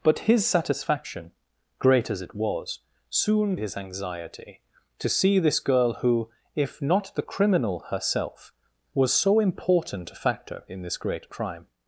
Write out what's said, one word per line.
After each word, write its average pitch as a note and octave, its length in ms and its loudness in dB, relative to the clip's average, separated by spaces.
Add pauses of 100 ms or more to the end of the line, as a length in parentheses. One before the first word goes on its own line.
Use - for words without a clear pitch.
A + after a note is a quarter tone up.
But D#3 160 4
his A3 260 4
satisfaction, - 840 -2 (480)
great C3 300 4
as F#2+ 120 -4
it F2 120 -12
was, G2 460 -4 (300)
soon G#3 480 2
his G#2 180 -4
anxiety F#2 840 -8 (380)
to B2+ 100 -2
see G3 300 2
this D#3+ 220 2
girl B2 340 2
who, A#2+ 360 0 (240)
if C#3+ 260 -4
not D#3+ 360 0
the D3 60 -2
criminal C#3+ 720 0
herself, - 640 -4 (420)
was C3+ 200 2
so G#3 260 2
important F3+ 720 0
a - 40 -20
factor - 520 -4
in F#2 140 -10
this F2 160 -6
great F2 320 -4
crime. F2 380 -8 (200)